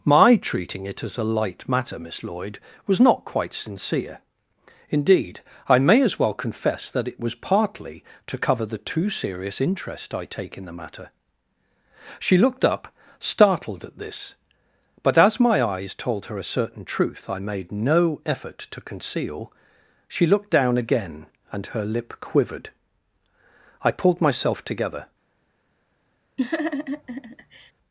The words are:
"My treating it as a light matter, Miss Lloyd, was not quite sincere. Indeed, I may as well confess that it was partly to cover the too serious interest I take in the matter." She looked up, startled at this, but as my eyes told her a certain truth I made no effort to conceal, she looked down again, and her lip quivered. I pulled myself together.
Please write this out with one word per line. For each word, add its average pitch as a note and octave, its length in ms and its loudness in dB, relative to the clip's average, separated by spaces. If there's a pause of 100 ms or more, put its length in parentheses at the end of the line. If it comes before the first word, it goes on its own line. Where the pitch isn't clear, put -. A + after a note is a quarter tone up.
"My F3+ 320 8
treating F#2+ 500 -4
it G2 180 -6
as G#2+ 140 -6
a A#2 60 -2
light A2 460 -2
matter, B2 300 -2
Miss E2 240 -10
Lloyd, F#2+ 360 -8 (280)
was F#3 120 2
not B3 260 6
quite - 280 -2
sincere. F#2+ 680 -6 (680)
Indeed, D3 520 2 (260)
I B2+ 120 6
may E3+ 220 6
as - 160 0
well A2+ 160 2
confess - 560 -4
that A#2+ 180 -4
it - 120 -10
was A#2 160 -2
partly E2 680 -2 (240)
to B2+ 100 -6
cover A#2 280 0
the G#2+ 140 -8
too F#3 300 -2
serious G2 520 -4
interest C#3+ 520 -4
I F#2 120 -4
take - 320 -10
in F#2+ 80 -10
the F2 80 -12
matter." E2+ 380 -14 (1080)
She - 180 4
looked B3+ 280 2
up, G2 280 -2 (260)
startled F3+ 680 2
at - 140 -16
this, - 340 -12 (680)
but C3+ 140 4
as G3 220 6
my A#3 220 4
eyes G2 320 -2
told G#2 320 -4
her G#2+ 120 -8
a - 160 -6
certain A2 300 -2
truth - 460 -2
I F#2+ 100 -4
made G2 320 -6
no D3 540 2
effort B2 320 -4 (140)
to - 100 -12
conceal, A#2+ 720 -8 (540)
she - 180 2
looked E3 240 2
down B2+ 280 4
again, G#2 500 -2 (240)
and G#2 160 -6
her G#2+ 180 -4
lip A2 360 -4
quivered. - 480 0 (1120)
I A#2+ 100 4
pulled F3+ 300 0
myself B2+ 420 0
together. G2 460 -6 (2750)